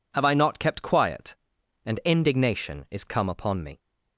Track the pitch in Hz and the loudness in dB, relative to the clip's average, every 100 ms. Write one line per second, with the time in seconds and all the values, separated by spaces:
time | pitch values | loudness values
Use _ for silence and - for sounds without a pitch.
0 | _ - 143 143 151 - 156 - - 165 | _ 0 2 4 2 2 -4 -2 0 2
1 | 101 64 - - _ _ _ _ 117 113 | 2 -2 -14 -20 _ _ _ _ -6 -2
2 | 175 165 151 127 127 101 - 73 69 98 | 2 2 2 2 0 0 -8 -12 -10 -10
3 | - - 98 87 107 95 73 - _ _ | -4 -2 -2 -2 -4 -4 -6 -14 _ _
4 | _ | _